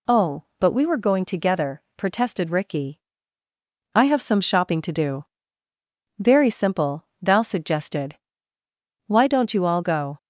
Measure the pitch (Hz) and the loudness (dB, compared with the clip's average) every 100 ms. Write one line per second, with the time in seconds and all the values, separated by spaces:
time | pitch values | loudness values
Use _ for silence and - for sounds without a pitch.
0 | - 240 170 143 _ _ 185 247 311 302 | 2 2 2 -4 _ _ 2 2 0 0
1 | 202 190 185 180 185 180 143 135 _ - | 0 0 -2 -2 -2 0 -4 -6 _ -8
2 | 190 - 247 - 170 175 196 151 135 147 | -6 -2 -4 -2 -2 -2 -2 -6 -6 -12
3 | _ _ _ _ _ _ _ _ _ 202 | _ _ _ _ _ _ _ _ _ 2
4 | 277 294 - 202 - 185 180 165 160 160 | 2 2 0 0 2 0 0 -2 -2 -2
5 | 147 135 - _ _ _ _ _ _ _ | -2 -4 -12 _ _ _ _ _ _ _
6 | _ - 202 277 269 - 196 185 143 147 | _ -2 4 4 4 0 -2 0 -4 -4
7 | _ _ 185 202 226 180 - 156 - 156 | _ _ 2 2 2 -6 -2 -4 -4 -6
8 | 139 - _ _ _ _ _ _ _ _ | -8 -12 _ _ _ _ _ _ _ _
9 | - 208 269 262 233 202 175 175 175 156 | 0 2 4 2 0 0 0 0 0 -2
10 | 143 147 | -4 -10